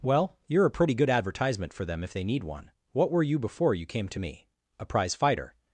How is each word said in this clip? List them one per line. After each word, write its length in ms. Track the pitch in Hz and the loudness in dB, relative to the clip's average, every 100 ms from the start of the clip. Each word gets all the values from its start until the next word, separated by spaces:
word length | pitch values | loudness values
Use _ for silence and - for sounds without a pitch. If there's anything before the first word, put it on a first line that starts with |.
"Well, 340 | 131 143 185 _ _ | 2 2 0 _ _
you're 180 | 160 | 2
a 60 | 190 | 2
pretty 220 | - 170 | 4 2
good 160 | 120 139 | 4 4
advertisement 640 | 123 98 - 131 107 85 | 2 0 -2 -2 -2 -6
for 120 | - | -6
them 180 | 87 82 | -6 -4
if 100 | 90 | -4
they 100 | 98 | -4
need 200 | 92 131 | -2 -4
one. 280 | 82 73 - _ _ | -4 -12 -14 _ _
What 200 | 127 180 | -2 0
were 120 | 170 | 2
you 140 | 147 151 | 0 0
before 380 | 131 - 170 | -2 0 0
you 100 | 92 | 0
came 240 | 82 117 98 | -4 -6 -6
to 100 | 98 | -6
me 300 | 87 - _ _ _ - | -8 -10 _ _ _ -16
a 80 | - | -2
prize 280 | 110 92 | -2 0
fighter?" 400 | - 143 90 64 _ _ | 0 0 0 -6 _ _